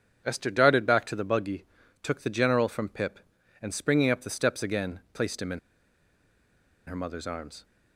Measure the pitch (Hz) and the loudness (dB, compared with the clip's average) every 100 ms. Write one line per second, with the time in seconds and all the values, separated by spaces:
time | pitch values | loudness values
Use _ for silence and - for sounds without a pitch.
0 | _ _ 127 - 127 101 135 131 107 117 | _ _ -8 -4 -2 6 6 6 4 2
1 | - 107 98 113 98 95 _ _ _ _ | 2 -8 0 0 0 -8 _ _ _ _
2 | - 139 - 107 127 123 117 - 104 - | -6 -4 -4 0 2 4 2 -2 -8 -4
3 | 98 - _ _ _ _ 107 - - 147 | -4 -4 _ _ _ _ -8 -4 2 2
4 | 135 123 - - 127 - 101 104 95 90 | 4 0 -4 0 0 0 -4 -2 -4 -8
5 | _ - 113 - 92 87 _ _ _ _ | _ -6 -6 -4 -6 -8 _ _ _ _
6 | _ _ _ _ _ _ _ _ - 90 | _ _ _ _ _ _ _ _ -12 -8
7 | 90 85 87 85 78 - _ _ _ | -6 -8 -8 -8 -10 -18 _ _ _